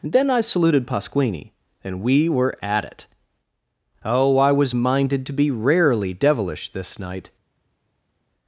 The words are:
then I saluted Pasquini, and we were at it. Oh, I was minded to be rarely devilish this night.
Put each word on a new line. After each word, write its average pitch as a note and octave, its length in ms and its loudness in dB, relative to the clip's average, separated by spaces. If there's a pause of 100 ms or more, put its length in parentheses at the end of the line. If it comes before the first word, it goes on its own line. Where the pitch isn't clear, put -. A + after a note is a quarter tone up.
then B3+ 260 2
I B3 120 2
saluted E3 460 2
Pasquini, A2+ 640 -2 (320)
and F#2 180 -6
we C#3 280 2
were B2+ 320 -2
at G#2 240 -2
it. - 220 -20 (960)
Oh, C3+ 340 2
I C#3 140 4
was C#3+ 240 0
minded C3 540 0
to C#3 60 -8
be C#3+ 180 0
rarely A#2+ 640 0
devilish G2+ 580 -2
this - 280 -10
night. F#2 320 -10 (1160)